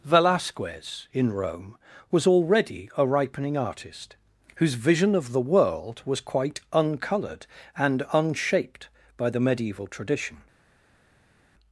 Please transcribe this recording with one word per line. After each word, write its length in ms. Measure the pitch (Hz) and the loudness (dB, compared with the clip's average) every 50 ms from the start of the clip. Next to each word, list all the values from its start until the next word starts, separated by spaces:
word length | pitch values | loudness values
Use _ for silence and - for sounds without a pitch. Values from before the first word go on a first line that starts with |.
| _ | _
Velasquez 1040 | 143 165 170 170 180 185 170 - - - - 104 85 80 73 - - - - - _ | 4 4 6 6 4 2 0 -4 -8 -8 -8 -8 -8 -8 -12 -14 -14 -14 -14 -16 _
in 200 | - 131 127 117 | -2 0 0 0
Rome 460 | 101 98 95 87 82 85 92 98 - _ _ - - - - _ | 0 0 -2 -4 -4 -8 -12 -16 -18 _ _ -20 -20 -20 -6 _
was 160 | - 170 - | 0 2 4
already 640 | 190 180 180 170 160 202 226 - - - 87 92 110 - | 4 4 4 4 4 2 2 2 -2 -8 -14 -14 -8 0
a 80 | - 143 | 0 2
ripening 500 | 127 139 143 139 127 - 143 139 143 147 | 2 2 0 0 -2 -4 -6 -4 -2 -2
artist, 600 | 143 123 101 - - - - - - - _ - _ _ _ _ _ _ _ _ | -2 -2 -4 -6 -10 -16 -18 -16 -18 -20 _ -20 _ _ _ _ _ _ _ _
whose 180 | - 165 156 127 | 0 0 0 0
vision 400 | 117 110 151 170 156 190 214 202 | 0 2 2 4 4 4 2 2
of 180 | 185 139 120 | 2 0 0
the 100 | 120 131 | -2 -2
world 600 | 123 131 175 196 135 92 80 78 82 110 117 - - | 0 4 4 4 4 4 2 -4 -8 -10 -14 -10 -4
was 160 | 135 135 - | -4 -4 -4
quite 380 | - - - 135 135 143 - - _ _ - | -4 -4 -2 -2 -2 -2 -6 -10 _ _ 0
uncoloured 720 | 160 156 156 151 135 - - 196 208 139 82 80 - - _ - - - - _ | 2 2 2 -2 -4 -4 -4 -4 -4 -4 -6 -10 -14 -18 _ -20 -20 -20 -18 _
and 260 | - 139 139 135 127 135 - | 0 0 0 2 0 -2 2
unshaped 800 | - 156 160 160 147 - - - 202 180 127 - _ - - - _ _ _ _ _ | 2 2 2 2 -2 -2 -2 0 0 0 0 -4 _ -20 -20 -20 _ _ _ _ _
by 140 | - 120 120 | -4 -4 -2
the 100 | - 120 | 0 2
medieval 460 | 123 131 127 117 117 107 98 - 101 | 2 2 0 0 -2 -6 -6 -8 -10
tradition. 560 | 92 - - 107 98 147 143 - - 82 - - _ _ _ _ _ _ _ _ _ _ _ _ _ _ _ _ _ _ _ _ _ _ _ _ _ | -12 -10 -12 -4 -4 -4 -4 -4 -10 -12 -16 -20 _ _ _ _ _ _ _ _ _ _ _ _ _ _ _ _ _ _ _ _ _ _ _ _ _